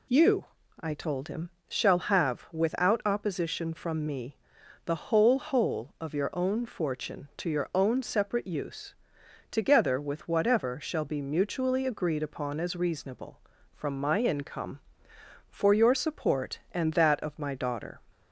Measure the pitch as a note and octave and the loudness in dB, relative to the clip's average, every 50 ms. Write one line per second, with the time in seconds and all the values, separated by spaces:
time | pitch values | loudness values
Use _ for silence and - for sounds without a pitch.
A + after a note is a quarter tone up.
0 | _ _ A#3+ C#4 E4+ B3 D3 G2 - _ _ _ _ _ _ - - D#3+ D3+ - | _ _ 4 6 6 6 4 2 -2 _ _ _ _ _ _ -8 -6 -6 -6 -4
1 | - E3 C#3+ C3 C#3+ - C3+ D#3 E3+ F3 _ _ _ _ - - - G3+ F3+ F3 | -4 -4 -4 -4 -4 -6 -6 -6 -8 -8 _ _ _ _ -6 2 4 4 4 4
2 | - - G#3 F#3 D3+ C3+ B2 - - - - D#3+ E3 D#3+ - - F3+ F#3 A3 A3+ | 2 2 2 4 4 2 0 -4 -10 -12 -2 0 0 0 0 2 2 2 2 2
3 | - G#3 G3 G#3 - G#3 F#3 - E3+ D#3+ - - E3+ E3 D#3+ - - E3+ D#3+ D#3+ | 0 -2 -2 0 -2 -4 -2 -2 -4 -4 -2 -4 -4 -4 -6 -4 -4 -4 -2 -2
4 | D3+ D3+ C#3+ C3 A#2+ C#3 - _ _ _ _ - - - - _ _ - E3+ D#3 | -2 -2 -4 -4 -6 -8 -12 _ _ _ _ -20 -20 -20 -20 _ _ -4 -4 -4
5 | - - A3+ G#3+ G#3+ A#3 C4 C4+ - - - B3+ G#3 D3 A#2 G#2+ A#2+ D3 _ _ | -2 2 4 6 6 6 4 4 0 0 2 2 2 2 0 -2 -6 -8 _ _
6 | E3+ D3+ D#3 C#3+ C#3+ - - F3 F3+ F#3+ G#3 A#3 A#3+ - - - E3 C#3 B2+ - | -8 -4 -2 0 -2 0 0 0 0 0 0 -2 -4 -6 -4 -2 -2 -2 -2 -4
7 | - - - - D3 - _ - - F3 D3+ D3 - - - F#3 F#3+ G#3+ A#3+ C4 | -6 -10 -10 -10 -12 -14 _ -6 -4 -2 -2 -2 -2 0 2 2 2 4 2 0
8 | - - - A3+ G3+ - - A#3+ - F#3+ E3+ C#3+ A#2+ - - - - - _ _ | -2 -2 -2 -2 -2 0 -2 -4 -4 -2 -4 -4 -4 -6 -10 -14 -16 -18 _ _
9 | _ _ _ _ - - - - _ _ - A3+ G#3 - C#4+ B3+ F3+ C#3+ B2+ C#3 | _ _ _ _ -20 -20 -20 -20 _ _ -4 -2 4 4 4 4 4 2 0 0
10 | D3 C#3+ C#3+ - - - E3 E3 E3 A3+ B3+ G3+ - B2+ B2 C#3+ - - - D#3+ | -2 -4 -6 -6 -4 -2 0 0 2 2 0 0 0 -4 -6 -6 -8 -4 -4 -4
11 | D#3 C#3 D#3 C#3+ C#3 C#3 D3 E3 G3+ G#3+ - - B3+ C4 B3+ C4 C4 C4 G#3+ - | -2 -2 -4 -4 -4 0 0 0 0 0 0 -2 0 0 0 0 -2 -2 -4 -2
12 | F#3 E3+ D#3 D3+ D3+ D3 - - D3 C#3+ C#3+ D3+ E3+ F3 E3+ E3+ F3+ F3 E3 - | -2 0 0 0 -2 -4 -4 -6 -6 -4 -2 -4 -4 -4 -2 -2 0 -2 -2 -4
13 | - C3+ B2+ - F2 - - _ - - _ _ _ _ _ - - D3 C#3 C3+ | -6 -12 -10 -10 -12 -14 -14 _ -20 -20 _ _ _ _ _ -6 -4 -4 -2 -2
14 | C#3 D3 D#3+ G3+ B3+ G#3+ D3+ C#3+ C#3+ - - C#3 G#2 F2+ C3+ - _ - - _ | 0 0 2 2 2 0 0 0 -4 -6 -8 -8 -8 -8 -8 -12 _ -20 -20 _
15 | - - - - - - - - _ _ - - - G3+ G3+ G#3+ A3 A#3 C4+ - | -20 -20 -20 -20 -20 -20 -20 -20 _ _ -8 2 4 4 6 6 6 4 4 2
16 | - D#4 D4 - - G3 C#3+ C3 B2 - - - _ _ - F3 E3 D#3 D3+ F3 | 0 -4 -4 0 0 0 0 0 -2 -8 -10 -16 _ _ -4 0 0 2 4 4
17 | E3 D#3 D3 - - D3+ - - D3 C#3+ C#3 C3 C3+ B2+ B2 A2+ - F2 - - | 4 4 4 2 -2 -8 -6 -6 -6 -6 -4 -2 -2 -4 -4 -4 -8 -12 -14 -16
18 | _ - _ _ _ _ | _ -20 _ _ _ _